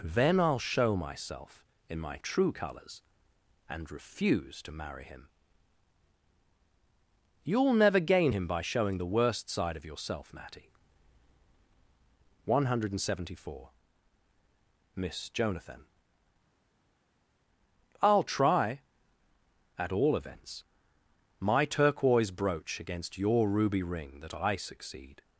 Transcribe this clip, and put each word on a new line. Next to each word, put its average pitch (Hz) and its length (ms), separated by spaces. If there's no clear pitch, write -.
Then 123 360
I'll 160 200
show 113 360
myself 71 680
in 82 120
my 73 180
true 180 340
colours - 520
and 80 220
refuse 78 720
to - 80
marry 73 320
him."" 69 260
You'll 247 320
never 208 240
gain 170 320
him 95 180
by 85 140
showing 101 340
the 90 180
worst 117 360
side 85 260
of 73 80
yourself, 76 480
Matty." - 380
One 131 200
hundred 107 320
seventy 90 480
four 69 260
MISS 90 340
JONATHAN" 87 540
I'll 208 200
try, 139 580
at 87 120
all 120 240
events. - 500
My 117 260
turquoise 135 640
brooch 90 500
against - 380
your 107 320
ruby 101 320
ring 80 380
that 78 160
I 95 200
succeed." - 680